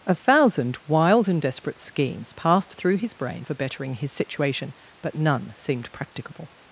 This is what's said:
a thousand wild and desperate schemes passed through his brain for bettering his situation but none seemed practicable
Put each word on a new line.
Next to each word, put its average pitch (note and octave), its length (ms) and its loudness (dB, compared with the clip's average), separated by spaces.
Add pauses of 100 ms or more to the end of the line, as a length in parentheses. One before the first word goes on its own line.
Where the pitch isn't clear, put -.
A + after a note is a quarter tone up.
a F#3 80 4
thousand A3+ 720 2
wild F3 400 4
and F3 120 2
desperate - 400 -4
schemes - 540 -4
passed F3 400 2
through F#3+ 240 0
his G#3+ 160 -4
brain A#2 320 -8
for D3 140 -8
bettering C3 380 -6
his C#3 180 -6
situation C#3 600 -2 (300)
but - 140 -6
none D3 400 0
seemed A#2+ 360 -6
practicable - 600 -12 (200)